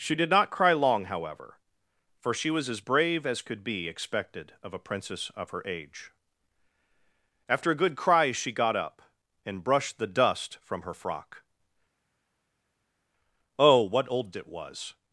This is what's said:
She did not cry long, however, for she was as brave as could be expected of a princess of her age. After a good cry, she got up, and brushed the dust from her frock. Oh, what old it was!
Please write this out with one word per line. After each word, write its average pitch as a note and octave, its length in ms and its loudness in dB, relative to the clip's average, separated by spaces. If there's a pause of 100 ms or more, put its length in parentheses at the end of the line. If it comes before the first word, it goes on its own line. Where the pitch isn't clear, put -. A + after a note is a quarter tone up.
She - 140 -2
did D#3+ 160 2
not G3 180 6
cry F3+ 240 4
long, C3 320 4
however, E2 540 -8 (600)
for A#2+ 140 -2
she - 160 -4
was D#3 180 -2
as A2+ 140 -6
brave D#3 460 0
as B2 160 -4
could G#2 240 -10
be G2 200 -4
expected E2 680 -8 (100)
of F#2 100 -12
a F#2 60 -10
princess G2 560 -8
of F#2 140 -10
her F2+ 180 -10
age. D#2+ 440 -12 (1400)
After C#3 200 0
a D#3 60 2
good E3 220 -2
cry, E3 340 4
she - 220 -6
got A2+ 240 0
up, D#2+ 240 -6 (420)
and G2 180 -10
brushed C3 360 -2
the A2 100 -4
dust G2 540 0
from F2+ 220 -8
her F2+ 100 -10
frock. - 500 -10 (2250)
Oh, C3+ 240 8
what A2+ 260 0
old B2 260 -4
it G2+ 100 -10
was! D#2+ 500 -14 (180)